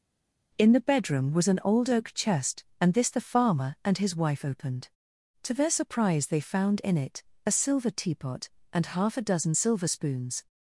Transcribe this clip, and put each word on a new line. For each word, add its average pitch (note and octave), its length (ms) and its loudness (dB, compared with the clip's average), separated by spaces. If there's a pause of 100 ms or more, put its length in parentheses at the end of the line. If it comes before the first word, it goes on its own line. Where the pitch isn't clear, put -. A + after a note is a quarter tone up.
(580)
In G#3+ 120 8
the B3+ 100 6
bedroom D3 520 0
was E3+ 140 2
an F#3+ 160 4
old A3+ 260 2
oak A#3 240 -2
chest, - 500 -4 (160)
and F3+ 140 4
this A#3+ 160 2
the A#3+ 120 -4
farmer D#3+ 640 0
and G3 140 2
his F#3+ 180 -2
wife D#3 300 -2
opened. C3 440 -6 (540)
To - 100 -6
their D4 180 0
surprise G3 560 0
they D#3 140 0
found G3 400 0
in F#3+ 140 0
it - 280 -4 (200)
a G#3+ 80 0
silver C4 380 0
teapot, C#3+ 640 -6 (200)
and E3+ 140 0
half F#3+ 320 -4
a B3+ 60 -4
dozen E3+ 320 -2
silver F#3+ 340 0
spoons. B2+ 580 -4 (240)